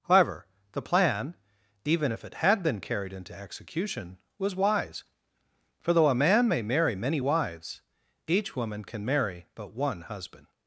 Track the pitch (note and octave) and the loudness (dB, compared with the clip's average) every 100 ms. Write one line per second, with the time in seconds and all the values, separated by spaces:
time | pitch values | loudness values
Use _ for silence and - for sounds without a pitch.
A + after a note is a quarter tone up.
0 | - F#3 C3 D#2+ - _ _ - - F3+ | 6 6 6 0 -14 _ _ -8 2 4
1 | E3 G#2 C3 - _ _ _ _ D3+ D#3+ | 4 2 -4 -10 _ _ _ _ 0 2
2 | C#3+ A2 G2+ - E3+ G#3+ E3 G#2+ - A2 | 2 -2 -8 0 2 2 0 -2 -4 -4
3 | G2 F#2+ F#2 F#2 G2 - F2+ D#3+ G3+ - | -4 -8 -10 -12 -12 -14 -8 -6 -4 -6
4 | F2+ F#2 _ _ G3 F#3 G3 G#3 G2+ - | -8 -14 _ _ -4 0 0 0 -4 -12
5 | _ _ _ _ _ _ _ _ - E3+ | _ _ _ _ _ _ _ _ 2 4
6 | D#3 B2 D3 A3 A#3+ D3 G#2 C#3+ D#3 G2 | 6 4 4 4 4 2 0 0 0 0
7 | A#2+ D#3 C3 D#3+ G#2+ E2 - - _ _ | -2 0 0 0 -2 -6 -14 -16 _ _
8 | _ _ - F#3 G#3 - A2+ G#2 G#2 G#2+ | _ _ -2 -2 0 -4 -4 -4 -6 -6
9 | G#2+ C#3+ G#2+ F2+ - - G#2 A2+ C#3 F#2 | 0 0 0 -4 -14 -12 -10 -4 -4 -4
10 | E2 G2+ F2 - C#2+ _ | -8 -10 -10 -16 -20 _